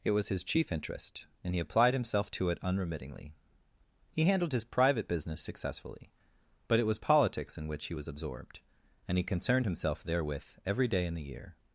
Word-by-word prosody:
It - - +2
was 105 0 +2
his 95 -3 0
chief 160 - +1
interest, 80 -3 -6 0.2
and 90 - -3
he 90 - +1
applied 115 - +5
himself 115 -6 0
to 90 - 0
it 85 - 0
unremittingly. 80 -6 -4 0.8
He 160 - +2
handled 180 -3 +3
his 125 -4 0
private 125 -1 +3
business 80 -2 -2
successfully; - - -5 0.6
but 115 - +5
it 115 - +2
was 110 0 +2
politics 150 +7 +3
in 75 - -6
which 75 -1 -5
he 85 - -6
was 75 -1 -5
absorbed, 75 -1 -8 0.5
and 90 - +1
he 90 - +2
concerned 125 +7 +2
himself 80 -6 -1
therewith 80 -4 -3
every 120 +5 +2
day 90 -3 +1
in 85 - -3
the 80 -3 -6
year. 70 -2 -12
90 Hz, 190 wpm, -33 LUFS, 80-120 Hz, 0.8 s, applied